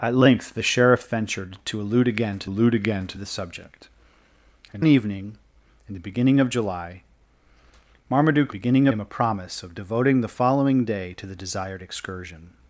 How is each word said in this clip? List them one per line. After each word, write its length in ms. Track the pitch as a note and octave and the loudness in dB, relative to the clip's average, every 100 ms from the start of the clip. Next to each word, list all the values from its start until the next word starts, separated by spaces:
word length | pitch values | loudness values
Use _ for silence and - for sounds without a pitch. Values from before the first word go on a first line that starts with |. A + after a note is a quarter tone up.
At 140 | A#2 | 2
length 400 | B2+ C3 A#2 - | 6 6 6 0
the 80 | - | -6
sheriff 440 | A2 - B2 A#2+ - | -2 4 6 4 2
ventured 500 | A2+ G#2+ - F#2 G2 | -4 -4 -6 -10 -10
to 140 | - G#2+ | -8 -6
allude 280 | G2+ A#2+ B2 | 0 2 2
again 320 | A2 A2 G2 | 0 -2 -4
to 100 | |
allude 300 | - G2 A#2 | -6 2 2
again 340 | A2+ G#2 G2+ F#2+ | 2 0 -2 -6
to 100 | G2 | -10
the 80 | |
subject; 640 | G2 - F2+ E2+ E2+ _ - _ _ _ _ _ _ _ - | -10 -10 -10 -12 -20 _ -20 _ _ _ _ _ _ _ -18
and 140 | G2+ | 0
evening, 520 | D#3+ C#3 G#2 G2 G2+ A#2 _ _ _ _ - | 4 4 4 -8 -10 -16 _ _ _ _ -14
in 80 | |
the 60 | G2 | -12
beginning 400 | F2+ G2 C3 C#3 | -8 0 4 4
of 80 | B2+ | 2
July, 540 | B2 G#2 F2 E2+ F#2+ _ _ _ _ _ _ _ _ _ _ _ | 0 -4 -6 -10 -16 _ _ _ _ _ _ _ _ _ _ _
Marmaduke 440 | B2+ D#3 D3 C#3 | 2 4 2 0
beginning 400 | G2+ B2 C3 C#3 | -2 2 4 4
him 120 | A2 | 0
a 40 | |
promise 580 | G2+ - A#2+ G#2 F2+ - | -8 -2 -2 -2 -8 -14
of 120 | F#2 | -14
devoting 460 | F2 F#2 A2+ C3 C3 | -14 -4 0 2 2
the 80 | A2 | -2
following 560 | - B2 C#3 C#3 C3 | 0 2 2 2 2
day 280 | A#2 G#2 F2+ F2+ | 0 -4 -6 -10
to 100 | G2 | -14
the 80 | |
desired 460 | F#2 F#2+ G2+ F#2+ F#2+ | -12 -8 -6 -8 -10
excursion. 720 | F#2 - - F#2 F2 E2 E2+ _ | -12 -12 -10 -12 -12 -18 -20 _